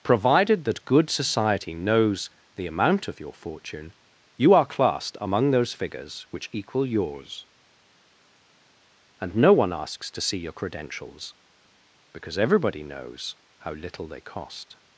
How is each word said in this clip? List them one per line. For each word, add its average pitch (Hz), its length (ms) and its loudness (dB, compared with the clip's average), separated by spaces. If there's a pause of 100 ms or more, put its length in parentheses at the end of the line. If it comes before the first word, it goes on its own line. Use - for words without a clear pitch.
Provided 147 600 4
that - 200 -2
good 160 240 4
society 101 640 0
knows 104 560 2 (240)
the 95 100 -6
amount 107 420 0
of 82 120 -10
your 73 140 -12
fortune, 80 600 -12 (420)
you 139 180 6
are 170 120 8
classed - 560 0
among 107 300 2
those 123 220 2
figures 76 580 -10
which - 200 -10
equal 131 360 -4
yours, 80 580 -4 (1700)
and 90 140 -8
no 135 180 6
one 107 220 4
asks - 380 -10
to - 100 -8
see - 160 -4
your 82 140 -8
credentials, 76 840 -12 (760)
because - 260 -8
everybody 104 460 2
knows 65 520 -12 (240)
how 80 140 -8
little 80 320 -10
they 76 140 -14
cost. - 560 -14 (220)